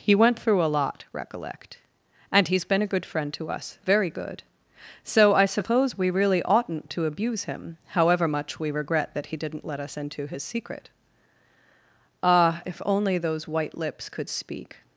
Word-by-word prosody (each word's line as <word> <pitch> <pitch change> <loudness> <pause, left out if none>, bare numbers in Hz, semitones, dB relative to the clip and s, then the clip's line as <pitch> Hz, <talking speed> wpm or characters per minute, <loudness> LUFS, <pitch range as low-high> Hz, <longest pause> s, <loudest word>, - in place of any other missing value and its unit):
He 205 - +6
went 230 +2 +5
through 205 -7 +3
a - - +3
lot, 150 -2 -1
recollect, - - -10 0.5
and 200 -3 +6
he's 185 0 +1
been 195 +2 +2
a 210 - 0
good 190 -3 -2
friend 150 -2 -4
to 160 +1 -7
us - - -7
very 195 -1 +4
good - - -9 0.6
so 210 -3 +6
I 195 0 +7
suppose 235 +6 +1
we 185 -1 +1
really 190 -1 +2
oughtn't 190 -7 +1
to 165 - -2
abuse 210 +8 -3
him, 165 - -9
however 170 0 +3
much 145 -1 -4
we 155 -2 -2
regret 150 +1 -1
that 145 - -5
he 160 - -6
didn't 155 0 -7
let 145 -2 -6
us 145 +1 -8
into 145 0 -6
his 140 -1 -7
secret." 235 +7 -8 1.3
"Ah, 175 -2 +5
if 180 - -9
only 200 -2 +2
those 160 -2 -3
white 160 -1 -3
lips 160 -2 -6
could - - -7
speak! - - -7
175 Hz, 180 wpm, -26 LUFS, 155-200 Hz, 1.3 s, I